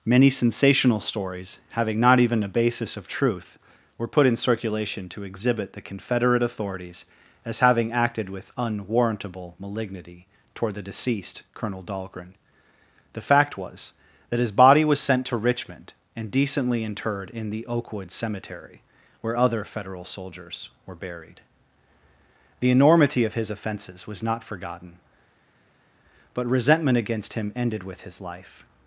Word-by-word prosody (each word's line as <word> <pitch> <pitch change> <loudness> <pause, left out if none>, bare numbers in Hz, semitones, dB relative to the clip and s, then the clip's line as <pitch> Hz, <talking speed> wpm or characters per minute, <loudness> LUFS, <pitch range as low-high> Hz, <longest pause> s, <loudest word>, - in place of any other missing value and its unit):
Many 130 +4 +7
sensational 125 -1 +4
stories, 95 -3 -6
having 110 -1 -1
not 125 +2 +7
even 120 -2 +3
a 105 - -2
basis 120 +4 0
of - - -11
truth, - - -2 0.4
were 115 - -3
put 145 +2 +4
in 125 -3 +4
circulation 110 -5 -2
to 100 +3 -10
exhibit 100 +2 -3
the - - -12
Confederate 120 +5 0
authorities 95 -7 -5 0.4
as 115 - -5
having 115 -3 +4
acted 120 -3 0
with 95 0 -12
unwarrantable 105 -5 -2
malignity 95 -3 -9 0.3
toward 110 -3 -2
the 105 - -8
deceased 100 +1 -4
Colonel 95 -3 -7
Dahlgren. 95 -1 -9 0.8
The - - -8
fact 145 -5 +4
was, 95 - -9 0.4
that 120 - 0
his 120 -4 0
body 135 +7 +9
was 150 -1 +3
sent 130 -2 +2
to 125 - -2
Richmond 120 +2 -3 0.2
and 110 -3 -8
decently 130 -4 +1
interred 105 0 -6
in 110 -2 -6
the 110 +2 -6
Oakwood 110 -6 -6
Cemetery, 105 -4 -7 0.4
where 115 +1 -2
other 120 -3 +2
Federal 95 -4 -10
soldiers 95 -1 -9 0.2
were 95 - -13
buried. 85 -2 -12 1.2
The 125 - +3
enormity 140 -1 +6
of 110 - -3
his 110 -2 -2
offenses 100 -4 -7
was 105 -2 -9
not 115 0 -2
forgotten, 85 -3 -11 1.4
but 125 0 -3
resentment 130 +2 +4
against 110 -2 -3
him 105 -3 -4
ended 120 -4 -2
with 95 -1 -12
his 95 0 -14
life. 90 0 -14
110 Hz, 145 wpm, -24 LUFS, 95-120 Hz, 1.4 s, body